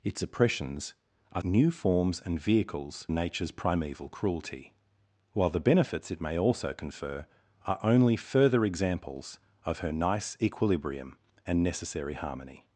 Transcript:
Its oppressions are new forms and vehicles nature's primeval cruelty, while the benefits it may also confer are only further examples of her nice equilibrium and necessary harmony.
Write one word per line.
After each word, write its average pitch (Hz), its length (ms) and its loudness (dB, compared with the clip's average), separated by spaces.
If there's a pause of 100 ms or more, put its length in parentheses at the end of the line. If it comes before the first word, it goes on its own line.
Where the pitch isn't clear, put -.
Its - 200 -4
oppressions 78 720 0 (360)
are 90 120 -4
new 107 280 4
forms 90 540 2
and 82 160 -2
vehicles 82 680 0
nature's 82 420 -2
primeval 78 560 -2
cruelty, 78 680 -6 (580)
while 92 180 2
the 82 100 0
benefits 131 500 2
it 82 100 -6
may 80 180 -2
also 92 340 0
confer 71 540 -8 (400)
are 95 180 -2
only 117 320 6
further 127 480 2
examples 87 760 -4 (260)
of 85 140 -4
her 80 140 -4
nice 90 500 -2
equilibrium 76 760 -2 (300)
and 87 160 0
necessary 80 520 -4
harmony. 65 520 -10 (100)